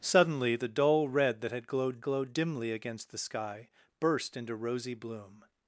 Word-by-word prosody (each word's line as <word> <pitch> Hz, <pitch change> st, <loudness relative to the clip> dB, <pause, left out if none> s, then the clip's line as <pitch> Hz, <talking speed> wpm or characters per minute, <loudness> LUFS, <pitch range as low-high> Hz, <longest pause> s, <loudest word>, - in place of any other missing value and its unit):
Suddenly 150 Hz, -10 st, +6 dB
the 125 Hz, +1 st, -3 dB
dull 145 Hz, +6 st, +5 dB
red 130 Hz, -5 st, +3 dB
that 115 Hz, -, -3 dB
had 120 Hz, -1 st, -6 dB
glowed 130 Hz, -3 st, -1 dB
glowed 135 Hz, -2 st, -2 dB
dimly 145 Hz, -8 st, -1 dB
against 110 Hz, 0 st, -7 dB
the -, -, -7 dB
sky 110 Hz, +1 st, -6 dB, 0.3 s
burst 160 Hz, -5 st, +1 dB
into 115 Hz, -2 st, -6 dB
rosy 120 Hz, +2 st, -4 dB
bloom. 105 Hz, -3 st, -13 dB
120 Hz, 170 wpm, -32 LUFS, 115-140 Hz, 0.3 s, Suddenly